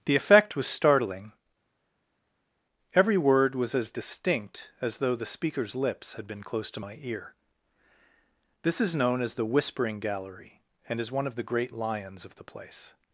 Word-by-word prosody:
The 140 - +3
effect 205 +9 +7
was 135 -3 0
startling; 110 -9 +3 1.6
every 195 +2 +5
word 135 -4 +4
was 125 -1 -3
as 120 -4 -1
distinct 115 - -3
as 115 -3 -3
though 130 -2 0
the 115 -2 -7
speaker's 130 -8 -2
lips 135 +1 -2
had 110 - -12
been 105 -1 -12
close 110 +1 -5
to - - -9
my 105 +1 -12
ear. 120 -5 -9 1.3
This 165 +5 +4
is 200 -8 +2
known 125 -3 +1
as 120 -1 -1
the 115 -2 -3
Whispering 120 -3 +2
Gallery, 95 -3 -8 0.3
and 115 0 -4
is 115 0 -3
one 135 +1 -3
of 135 - -6
the 120 -1 -6
great 120 +1 -3
lions 105 -5 -6
of - - -17
the - - -20
place. - - -8
120 Hz, 170 wpm, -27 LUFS, 110-140 Hz, 1.6 s, effect